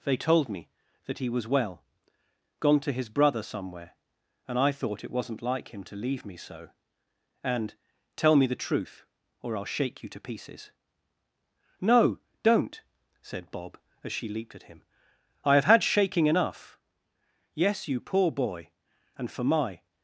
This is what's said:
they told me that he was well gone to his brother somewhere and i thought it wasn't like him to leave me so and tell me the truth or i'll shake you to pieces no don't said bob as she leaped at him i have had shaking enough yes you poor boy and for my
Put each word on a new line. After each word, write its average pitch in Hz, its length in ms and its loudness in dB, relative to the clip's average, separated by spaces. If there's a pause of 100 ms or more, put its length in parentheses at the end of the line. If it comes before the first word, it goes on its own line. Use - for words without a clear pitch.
they 135 140 2
told 160 320 2
me 90 180 -6 (380)
that - 140 -6
he 127 100 -2
was 117 180 -4
well 113 360 -2 (760)
gone 147 220 4
to 143 120 -4
his 120 160 -6
brother 127 340 2
somewhere 87 520 -10 (520)
and 123 100 -2
i 139 140 2
thought 113 320 -4
it 117 80 -10
wasn't 117 320 -4
like 123 300 -4
him 101 120 -10
to - 100 -14
leave 123 300 -4
me 95 120 -10
so 82 320 -14 (720)
and 123 320 -2 (400)
tell 156 200 6
me 135 120 6
the 120 80 -2
truth - 500 -4 (360)
or 117 140 -4
i'll 101 220 -6
shake 127 240 -4
you 107 80 -12
to - 100 -14
pieces - 520 -12 (1080)
no 196 380 4 (240)
don't 220 400 2 (400)
said 90 300 -12
bob 90 260 -8 (260)
as 120 80 -8
she - 160 -6
leaped 110 280 -8
at - 140 -18
him 85 140 -20 (600)
i 143 120 6
have 143 100 6
had 202 180 6
shaking 190 420 2
enough 151 540 0 (760)
yes 196 340 -2
you 131 120 -2
poor 185 320 0
boy 101 400 -4 (460)
and 123 120 -6
for 127 140 -6
my 127 380 0 (220)